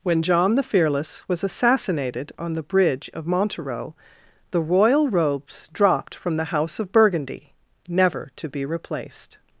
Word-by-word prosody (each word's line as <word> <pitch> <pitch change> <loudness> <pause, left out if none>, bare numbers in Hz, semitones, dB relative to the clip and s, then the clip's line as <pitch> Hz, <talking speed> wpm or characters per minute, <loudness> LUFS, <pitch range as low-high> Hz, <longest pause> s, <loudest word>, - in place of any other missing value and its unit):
When 170 -3 +1
John 180 +5 +3
the 275 - +2
Fearless 155 - 0
was 180 -1 -2
assassinated 175 - 0
on 170 -1 -4
the 160 - -4
bridge 165 -4 +1
of 160 - -9
Montereau 185 +4 -2 0.6
the 175 - 0
royal 215 - +4
robes 150 - -2
dropped 195 +1 +2
from 170 -3 -3
the 160 - -1
House 155 +2 -2
of 200 -4 -4
Burgundy, 165 -10 +2 0.3
never 180 -5 +1
to 155 - -7
be 140 0 -5
replaced. 165 +3 -8
170 Hz, 150 wpm, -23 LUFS, 155-195 Hz, 0.6 s, royal